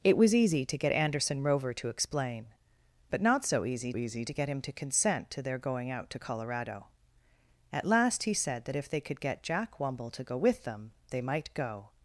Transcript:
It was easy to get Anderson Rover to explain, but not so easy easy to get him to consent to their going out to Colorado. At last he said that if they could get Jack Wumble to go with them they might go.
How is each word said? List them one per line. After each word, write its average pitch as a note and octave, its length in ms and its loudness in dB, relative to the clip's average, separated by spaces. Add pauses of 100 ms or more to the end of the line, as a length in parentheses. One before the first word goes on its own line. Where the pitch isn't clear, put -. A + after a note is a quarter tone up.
It F#3+ 140 8
was A3 160 8
easy F3 320 4
to D3 120 -4
get C#3+ 160 2
Anderson C#3+ 520 0
Rover C#3 300 2
to A#2 160 -4
explain, A#2+ 560 -4 (640)
but - 120 0
not B3+ 240 4
so G#2+ 200 2
easy B2 300 -4
easy A#2 280 -4
to C#3 100 -6
get C#3+ 160 -2
him C#3 120 -4
to C3+ 120 -8
consent C#3+ 580 0
to C#3 120 -8
their C3 160 -4
going B2+ 320 -4
out B2 200 -6
to A#2+ 80 -8
Colorado. A2+ 680 -6 (840)
At - 120 -2
last A#3 380 2
he G#3+ 100 0
said B2 320 -2
that C3+ 100 -4
if C#3+ 140 -4
they D3+ 120 -2
could - 200 -6
get - 220 -4
Jack F#3+ 360 -4
Wumble B2+ 340 -4
to B2+ 100 -10
go B2+ 140 -4
with A#3 260 4
them A2 300 -8 (180)
they B2+ 100 -2
might C#3 320 -4
go. G#2+ 380 -6 (140)